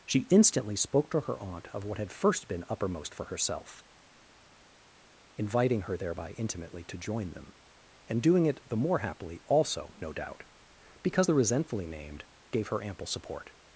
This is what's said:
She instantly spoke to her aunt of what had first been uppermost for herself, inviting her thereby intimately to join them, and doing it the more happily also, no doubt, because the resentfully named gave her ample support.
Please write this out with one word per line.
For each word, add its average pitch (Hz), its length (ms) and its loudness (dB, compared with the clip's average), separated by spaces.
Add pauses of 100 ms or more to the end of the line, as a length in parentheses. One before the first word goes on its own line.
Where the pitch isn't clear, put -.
She - 240 2
instantly 123 460 6
spoke - 360 2
to 156 100 0
her 120 180 -6
aunt 90 340 -8
of 104 100 -6
what 104 140 -4
had 104 140 -4
first - 360 2
been 85 220 -6
uppermost 92 440 -4
for 92 120 -8
herself, - 580 -6 (1500)
inviting 117 440 2
her 90 160 -4
thereby 82 340 -6
intimately 87 540 -6
to - 120 -12
join 101 340 -4
them, 71 220 -14 (540)
and 113 140 0
doing 170 240 6
it 139 220 2
the 117 80 -2
more 147 240 2
happily 85 460 -8
also, 123 540 2
no 78 120 -6
doubt, - 320 -10 (580)
because 185 260 2
the 165 80 4
resentfully 117 540 2
named 76 380 -10 (260)
gave 110 180 0
her 107 140 -2
ample 101 240 -8
support. - 440 -10 (240)